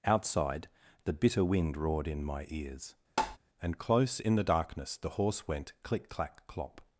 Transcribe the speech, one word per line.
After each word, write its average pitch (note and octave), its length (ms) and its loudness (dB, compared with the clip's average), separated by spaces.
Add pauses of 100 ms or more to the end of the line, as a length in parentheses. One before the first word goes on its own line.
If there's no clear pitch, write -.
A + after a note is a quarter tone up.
Outside D#2+ 640 0 (380)
the E2 80 0
bitter G2+ 320 4
wind E2+ 320 2
roared D#2 300 0
in D2 160 -4
my D2 260 -6
ears, C#2+ 460 -10 (680)
and F2 160 -2
close A#2+ 420 2
in A2 160 4
the G#2 80 2
darkness E2 520 0
the - 140 -6
horse G#2+ 380 0
went D2 240 -4 (100)
click - 260 -4
clack - 380 -6
clop. - 360 -10 (180)